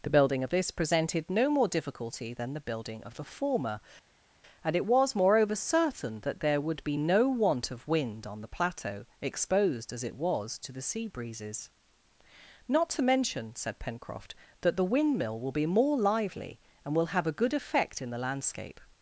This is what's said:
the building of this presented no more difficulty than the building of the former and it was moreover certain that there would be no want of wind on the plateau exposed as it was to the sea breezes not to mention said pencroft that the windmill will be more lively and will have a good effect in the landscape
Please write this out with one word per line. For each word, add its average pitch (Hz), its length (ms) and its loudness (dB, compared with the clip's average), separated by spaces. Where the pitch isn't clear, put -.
the 143 60 -2
building 139 340 6
of 131 80 -2
this 180 200 2
presented 160 600 0
no 233 200 2
more 277 180 4
difficulty 123 640 -4
than 123 220 -6
the 151 80 -6
building 113 420 -6
of 117 120 -12
the 156 80 -10
former 147 560 -2
and 160 120 0
it 170 80 2
was 262 320 4
moreover 208 400 4
certain 240 640 0
that - 200 -4
there 147 200 2
would 151 240 -4
be 147 140 0
no 185 320 4
want 196 420 2
of 120 160 -10
wind 123 400 0
on 107 140 -8
the 110 80 -10
plateau 113 560 -4
exposed 151 720 0
as 120 100 -8
it 110 140 -6
was 127 420 -4
to - 140 -12
the 127 100 -10
sea 226 240 -6
breezes 110 640 -8
not 320 240 2
to - 120 0
mention 247 520 2
said - 240 -6
pencroft - 560 -8
that 170 120 4
the 180 160 2
windmill 220 480 2
will 131 140 -4
be 151 140 2
more 254 300 4
lively 214 640 0
and 147 120 0
will 165 180 2
have 165 120 2
a 156 120 -2
good 233 140 2
effect - 500 -2
in 120 80 -6
the 120 80 -4
landscape 127 640 -6